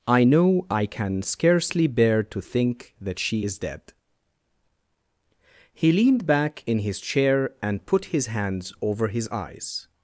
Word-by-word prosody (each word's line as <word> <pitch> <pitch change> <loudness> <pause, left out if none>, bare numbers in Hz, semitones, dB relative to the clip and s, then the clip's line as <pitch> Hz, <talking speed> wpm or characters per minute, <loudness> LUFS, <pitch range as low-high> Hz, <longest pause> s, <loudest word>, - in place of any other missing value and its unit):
I 125 +1 +6
know 180 +8 +5
I 105 -1 0
can 100 -2 -4
scarcely 165 - +2
bear 115 -4 +3
to 100 -1 -8
think 125 +4 -3
that 95 -1 -7
she 110 -2 -1
is 100 -2 -5
dead." - - -8 1.9
He 160 - +3
leaned 235 +5 +4
back 150 0 +1
in 115 -1 0
his 100 -2 -4
chair 135 -1 +1
and 100 -1 -4
put 195 0 +1
his 145 -7 -1
hands 95 -4 -5
over 105 +1 -1
his 115 +1 -4
eyes. - - -7
115 Hz, 150 wpm, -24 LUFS, 105-155 Hz, 1.9 s, I